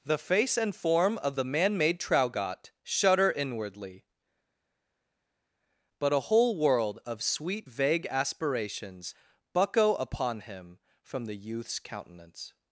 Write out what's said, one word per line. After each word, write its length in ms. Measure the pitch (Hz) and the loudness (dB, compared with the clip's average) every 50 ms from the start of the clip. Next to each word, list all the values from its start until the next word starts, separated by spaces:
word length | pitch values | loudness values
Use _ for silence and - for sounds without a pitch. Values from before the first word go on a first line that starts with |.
| _ | _
The 140 | 139 156 | 0 -2
face 400 | 143 - - 180 202 254 254 - | -2 0 0 2 2 2 2 0
and 180 | 233 226 208 - | 0 0 -2 -2
form 440 | - - 165 165 165 180 202 226 - | -2 2 4 4 4 4 4 2 0
of 180 | - 143 139 | -2 -2 0
the 100 | 135 127 | 0 -2
man 320 | 127 139 156 180 208 214 | 0 0 2 2 2 2
made 220 | 185 151 160 175 170 | 2 2 2 2 -2
Traugott 720 | - - 170 143 131 123 110 107 98 92 92 _ - - _ _ _ | 0 2 4 4 4 2 0 -2 -4 -4 -6 _ -14 -20 _ _ _
shudder 480 | - - - - 190 185 185 196 190 | -6 -2 2 4 4 6 6 4 2
inwardly, 720 | - 143 143 135 123 110 107 104 98 104 101 95 92 95 _ _ _ _ _ _ _ _ _ _ _ _ _ _ _ _ _ _ _ _ _ _ _ _ _ _ _ _ _ _ _ _ _ _ _ _ _ _ _ | 2 0 -4 -4 -4 -4 -4 -6 -6 -8 -10 -10 -10 -14 _ _ _ _ _ _ _ _ _ _ _ _ _ _ _ _ _ _ _ _ _ _ _ _ _ _ _ _ _ _ _ _ _ _ _ _ _ _ _
but 160 | _ 143 143 143 | _ 0 2 2
a 160 | 139 - | 0 2
whole 300 | - 214 226 240 247 214 | 4 4 4 4 4 2
world 420 | 165 147 143 131 120 113 104 101 107 _ | 2 4 4 4 4 2 0 -4 -8 _
of 180 | 120 117 107 - | -8 -8 -4 -4
sweet 460 | - - - 151 175 196 214 - | -4 -4 -4 -4 -6 -6 -6 -8
vague 400 | 135 113 127 135 143 165 170 160 | -12 -2 0 2 2 2 0 -2
aspirations 1080 | - 131 135 139 - - _ 165 147 131 120 107 101 - - 110 98 92 92 90 - - _ _ _ _ _ _ _ | -2 -2 -2 -2 -2 -4 _ -2 -2 -2 -2 -2 -4 -6 -10 -10 -12 -12 -12 -14 -16 -16 _ _ _ _ _ _ _
bucko 420 | _ 175 196 - - 226 214 214 208 | _ 0 0 2 4 4 4 4 4
upon 440 | - 131 - - - 135 123 117 110 | 0 -2 -6 -4 -4 -2 -4 -4 -6
him 380 | - 120 101 92 90 87 90 _ _ _ _ _ | -8 -10 -12 -12 -12 -16 -18 _ _ _ _ _
from 240 | _ - - 127 120 | _ -8 -8 -6 -6
the 100 | 110 107 | -6 -8
youth's 420 | 101 101 107 113 117 113 - - - | -8 -8 -6 -6 -6 -6 -6 -10 -10
countenance. 760 | _ - 117 104 - - 87 87 85 85 _ - - - _ _ _ _ | _ -10 -10 -10 -12 -12 -18 -20 -20 -20 _ -16 -16 -16 _ _ _ _